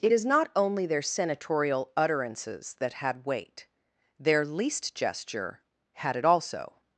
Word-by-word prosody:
It 215 +2 +5
is 230 -1 +5
not 295 +4 +5
only 200 -1 +2
their 155 -4 +1
senatorial 145 -4 0
utterances 135 -9 -1
that 125 -2 -2
had 130 -2 -4
weight: 140 -1 -5 0.5
their 150 0 +4
least 205 - -2
gesture - - -4 0.3
had 130 -4 -3
it 125 - -4
also. 170 0 +2
150 Hz, 140 wpm, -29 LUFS, 135-190 Hz, 0.5 s, It